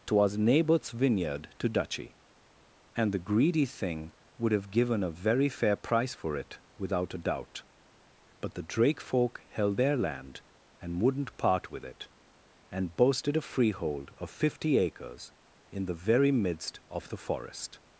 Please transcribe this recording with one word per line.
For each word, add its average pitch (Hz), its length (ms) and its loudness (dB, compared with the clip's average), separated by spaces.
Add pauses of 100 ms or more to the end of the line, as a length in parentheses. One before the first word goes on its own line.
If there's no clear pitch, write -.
'Twas 101 300 4
Naboth's 147 540 2
vineyard 95 580 0 (100)
to 117 100 0
Duchy, - 460 -4 (800)
and 110 180 0
the 98 60 -2
greedy 131 460 2
thing 82 460 -6 (260)
would 117 140 0
have 101 200 0
given 113 320 2
a 87 80 -2
very 110 360 2
fair 110 280 2
price 117 380 -2
for 78 220 -4
it, - 240 -8 (180)
without 90 360 -2
a 90 60 -6
doubt; 80 420 -4 (800)
but - 140 -6
the 90 80 -6
Drake 120 360 2
folk - 500 0
held 104 280 0
their 135 220 2
land, 67 420 -4 (420)
and 87 200 -4
wouldn't 131 340 0
part 92 340 0
with 67 140 -10
it, - 240 -14 (640)
and 92 240 -4
boasted 135 400 2
a 156 60 2
freehold 80 800 0
of 87 100 -6
fifty 151 480 0
acres 65 560 -2 (360)
in 98 140 -4
the 87 120 -2
very 120 360 4
midst 95 480 -2 (100)
of 87 180 -6
the 101 100 -8
Forest. - 640 -8 (200)